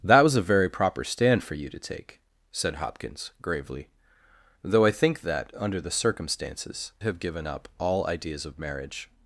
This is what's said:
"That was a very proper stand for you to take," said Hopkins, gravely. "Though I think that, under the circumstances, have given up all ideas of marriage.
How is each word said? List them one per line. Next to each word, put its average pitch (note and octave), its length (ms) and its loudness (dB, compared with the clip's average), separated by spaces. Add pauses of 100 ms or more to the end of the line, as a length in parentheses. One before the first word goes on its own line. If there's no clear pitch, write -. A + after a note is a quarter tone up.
"That A#2+ 200 8
was D3+ 120 4
a A#2 60 6
very F#2+ 280 4
proper F2+ 340 -2
stand A#2+ 400 2
for - 120 -10
you C#2+ 140 -8
to - 100 -14
take," - 420 -14 (300)
said D#2+ 240 -4
Hopkins, - 560 -10 (100)
gravely. C#2+ 480 -6 (720)
"Though A2 220 6
I G#2+ 60 8
think D#3+ 320 0
that, D#2 340 -4
under G2 240 -2
the E2+ 100 -6
circumstances, - 1120 -4
have G2+ 180 -4
given E2 280 -6
up C#2+ 200 -8 (120)
all F#2 280 0
ideas D#2 380 -6
of D2 140 -12
marriage. C#2 500 -10 (160)